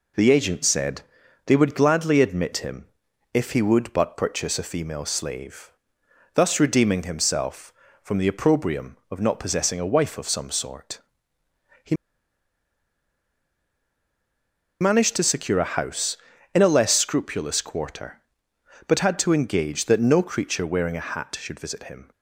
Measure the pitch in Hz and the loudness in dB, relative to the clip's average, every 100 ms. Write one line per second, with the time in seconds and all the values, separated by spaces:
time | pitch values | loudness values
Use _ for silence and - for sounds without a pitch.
0 | _ - 110 143 95 85 - 78 69 69 | _ 2 4 4 2 -2 -2 0 -2 -6
1 | _ _ _ _ - 139 147 135 147 160 | _ _ _ _ 2 4 4 4 2 2
2 | 160 147 120 90 82 - 71 65 - _ | 2 2 2 0 -4 -4 -8 -12 -18 _
3 | _ _ _ 120 120 127 104 117 117 - | _ _ _ -4 0 0 4 2 2 -2
4 | 85 - 101 - 82 - 85 90 80 76 | -2 -2 -4 -4 -6 -6 -6 -8 -6 -8
5 | 71 - 76 64 67 - - _ _ _ | -6 -6 -6 -10 -12 -18 -20 _ _ _
6 | _ _ _ - 180 - 143 127 110 92 | _ _ _ 0 0 2 2 4 2 0
7 | 85 80 - 73 65 - - _ _ _ | -4 -4 -2 -2 -4 -8 -20 _ _ _
8 | - 98 95 - 156 156 92 71 65 - | -4 0 0 2 2 4 0 -4 -8 -18
9 | _ 92 107 - 95 87 - 90 90 147 | _ -2 -2 -2 -4 -2 -2 -2 0 0
10 | 151 - - - 69 - 65 67 _ - | 0 -6 -6 -6 -6 -8 -8 -12 _ -18
11 | _ _ _ _ _ _ _ _ - 160 | _ _ _ _ _ _ _ _ -6 -6
12 | _ _ _ _ _ _ _ _ _ _ | _ _ _ _ _ _ _ _ _ _
13 | _ _ _ _ _ _ _ _ _ _ | _ _ _ _ _ _ _ _ _ _
14 | _ _ _ _ _ _ _ _ 190 220 | _ _ _ _ _ _ _ _ 4 4
15 | 220 - 180 - - 92 82 - 67 - | 2 0 -2 -2 0 0 2 -2 -4 -6
16 | - - _ _ _ 175 196 143 110 - | -6 -8 _ _ _ 4 6 6 4 2
17 | - 143 - 101 76 - - 82 71 - | 2 -2 -2 -6 -4 -6 -6 -6 -6 -10
18 | - - _ _ _ _ _ - - 160 | -16 -16 _ _ _ _ _ -20 -2 2
19 | 190 180 - 160 123 92 76 73 - 110 | 2 0 0 2 2 0 -2 -4 2 4
20 | 120 160 180 - 98 - 85 90 85 85 | 6 4 2 -4 -4 -4 -2 0 0 -4
21 | - 82 - - - 73 80 - - 65 | -6 -8 -8 -12 -12 -12 -12 -12 -14 -18
22 | 67 _ | -20 _